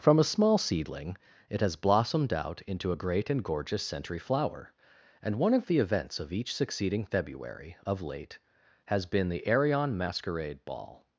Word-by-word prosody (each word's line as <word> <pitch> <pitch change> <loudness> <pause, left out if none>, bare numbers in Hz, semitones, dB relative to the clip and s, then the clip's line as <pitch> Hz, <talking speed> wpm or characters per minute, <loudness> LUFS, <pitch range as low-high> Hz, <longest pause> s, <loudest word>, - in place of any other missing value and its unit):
From 150 0 +8
a 155 - +8
small 215 +7 +5
seedling, 80 - -3 0.3
it - - -4
has 95 -6 +2
blossomed 115 - +3
out 75 -4 -4
into 95 -1 -3
a 90 - 0
great 95 +7 -1
and 135 -6 +1
gorgeous 75 -4 -2
century 85 +4 -5
flower, - - -2 0.5
and 105 -1 -2
one 210 - +4
of 255 -3 +3
the 175 -5 +3
events 110 -9 +1
of - - -8
each 115 +6 -3
succeeding 105 -6 -1
February, 85 -2 -5
of 100 -1 -2
late, 75 - -9 0.5
has 100 -3 0
been 95 0 +1
the 85 -1 -4
Arion 140 0 +3
Masquerade 85 -5 -4
Ball. - - -11
100 Hz, 170 wpm, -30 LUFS, 85-135 Hz, 0.5 s, From